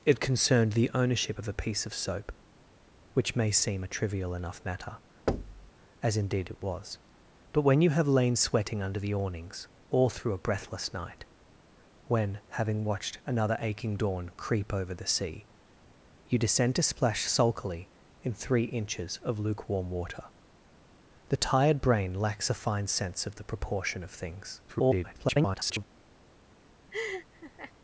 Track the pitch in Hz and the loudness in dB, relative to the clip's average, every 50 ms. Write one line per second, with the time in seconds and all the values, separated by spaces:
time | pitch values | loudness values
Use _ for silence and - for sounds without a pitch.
0 | _ 156 135 - - 135 127 117 - - 131 120 113 110 104 117 117 - - 127 | _ 4 4 4 4 0 2 2 4 6 6 6 6 4 4 4 2 4 4 2
1 | 123 123 123 117 - - 135 - 107 110 98 - - 113 104 - - 107 - - | 2 4 2 0 0 -2 -4 -4 -6 -6 -6 -4 -4 -2 -2 -2 -4 -6 -6 -6
2 | - - 90 85 - - - - - - - - - - - - - - - - | -4 -4 -4 -4 -6 -8 -12 -12 -18 -20 -20 -20 -20 -20 -20 -20 -20 -20 -20 -20
3 | - - - 135 117 - - 123 110 107 101 - - 113 101 95 92 92 - - | -20 -2 0 0 0 2 0 2 2 2 2 2 2 0 -2 -4 -4 -6 -2 -2
4 | 113 101 101 98 92 90 90 90 87 85 - - - 95 90 - - - 110 - | -2 0 0 -2 -2 -2 -4 -4 -6 -6 -8 -8 -6 -6 -6 -6 -8 -12 -12 -14
5 | - - - - - - - - - - - - - - - - - - - - | -18 -20 -20 -4 -2 -2 -2 -2 -8 -12 -16 -20 -20 -20 -20 -20 -20 -20 -10 -2
6 | - 120 104 110 101 95 104 98 92 - - - - 98 87 87 101 - - - | -2 0 0 0 0 0 -2 -2 -2 -4 -8 -6 -6 -6 -6 -6 -8 -12 -16 -16
7 | - - - - - - - - - - - 151 143 139 135 147 170 170 139 170 | -18 -20 -20 -20 -20 -20 -20 -20 -20 -2 0 4 6 6 8 8 6 6 6 4
8 | 156 143 135 131 123 123 123 - - - - 117 104 - 117 104 98 95 98 104 | 4 6 4 6 6 4 4 2 0 2 2 0 0 0 -2 -2 -2 -2 -2 -2
9 | 98 101 104 101 98 95 87 82 85 92 - - - - - - - - - 127 | -2 0 0 0 -2 -2 -4 -6 -10 -12 -12 -14 -14 -16 -20 -20 -6 0 4 4
10 | 131 120 - - - 120 98 90 - - 101 101 - - - 92 - - - 95 | 4 4 2 -2 -2 -2 -2 -2 0 -2 -2 -2 -2 -8 -10 -8 -8 -6 -6 -8
11 | 87 - - - - - - - - - - - - - - - - - - - | -8 -8 -12 -16 -20 -20 -20 -20 -20 -20 -20 -20 -20 -20 -20 -20 -20 -20 -20 -20
12 | - - 120 113 107 101 95 101 - - - - 113 107 107 107 107 107 101 98 | -2 0 2 2 2 0 -2 -6 -10 -8 -4 -2 0 0 0 0 0 0 -2 -2
13 | - - - - - - 123 113 107 104 110 - 117 110 101 - - 110 104 98 | -4 -10 -10 -10 -6 -2 0 2 2 2 0 0 0 -4 -4 -2 -2 -4 0 0
14 | 110 101 92 90 90 87 - - - - 123 107 101 - - 98 92 90 92 87 | 0 0 0 -2 -6 -8 -10 -10 -2 0 0 0 0 -2 -2 -2 -2 -4 -6 -6
15 | 90 - - - 101 82 78 101 - - - - _ - - - - - - - | -2 -2 -2 -2 -2 -4 -6 -10 -16 -20 -20 -20 _ -20 -20 -20 -20 -20 -20 -20
16 | - - - - - - 127 117 117 107 - - 123 120 127 - 160 - - - | -20 -20 -20 -20 -4 0 2 2 2 2 4 4 2 4 2 2 0 0 0 2
17 | 139 117 104 - - - - - 120 117 113 - - 101 85 85 92 - _ - | 0 0 2 0 -4 -2 2 4 4 4 2 0 -6 -6 -6 -6 -10 -14 _ -20
18 | - - - - - 131 110 - - - 131 117 117 - - 117 107 104 - - | -20 -20 -20 -8 -6 -6 -6 -6 -2 2 2 2 2 0 -2 -4 -4 -4 -6 -6
19 | 87 82 - - - - 117 107 104 107 107 - - - 104 95 92 90 90 87 | -6 -8 -10 -6 -6 -6 -4 -2 -2 -2 -2 -4 -4 -2 -2 -2 -2 -2 -4 -4
20 | 85 - - - - - - - - - - - _ - - - - - - - | -4 -6 -8 -12 -14 -18 -20 -20 -20 -20 -20 -20 _ -20 -20 -20 -20 -20 -20 -20
21 | - - - - - - 139 - - - - 131 135 151 156 135 - 131 117 107 | -20 -20 -20 -20 -4 -4 -2 -2 0 2 4 6 6 6 4 4 4 4 4 4
22 | 95 92 90 98 104 107 101 - - - 107 - - 117 104 101 101 98 - - | 2 -2 -2 0 -2 -2 -2 -2 -2 -2 -2 -2 0 -2 0 0 -2 -2 -2 -2
23 | 104 90 85 - - - 98 - 104 - - 104 - - - 98 - - - 95 | -4 -4 -4 -6 -8 -8 -8 -10 -10 -10 -6 -6 -4 -4 -2 -2 -2 -4 -4 -6
24 | 90 - - - 95 82 87 95 - - - - - - - - 131 131 131 92 | -10 -10 -10 -10 -10 -10 -10 -10 -12 -14 -14 -16 -18 -8 0 2 4 4 4 2
25 | 85 - - - - 139 - 143 151 98 95 - - - - 110 104 _ - - | 0 -4 -10 -4 -2 2 4 4 4 4 0 -2 -4 -4 -4 -4 -6 _ -18 -20
26 | - - - - - - - - - - - _ _ - - - - - - 427 | -20 -20 -20 -20 -20 -20 -20 -20 -20 -20 -20 _ _ -20 -20 -20 -20 -10 -8 -6
27 | 453 427 381 370 330 - _ - 330 285 - - 269 - - - | -6 -6 -8 -10 -10 -16 _ -20 -20 -20 -18 -18 -18 -18 -18 -20